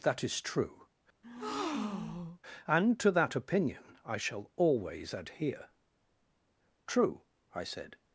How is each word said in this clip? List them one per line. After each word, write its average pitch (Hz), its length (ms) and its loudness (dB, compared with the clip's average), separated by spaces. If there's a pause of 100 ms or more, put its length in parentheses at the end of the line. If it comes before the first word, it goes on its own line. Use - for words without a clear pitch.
That 135 220 2
is - 180 -2
true; - 460 -4 (1800)
and 185 320 4
to 208 100 6
that 170 260 4
opinion 147 680 0
I 110 120 -4
shall 104 380 -6
always 95 600 2
adhere. 104 540 -6 (1160)
True, 208 360 2 (320)
I 90 80 -4
said. - 320 -10 (200)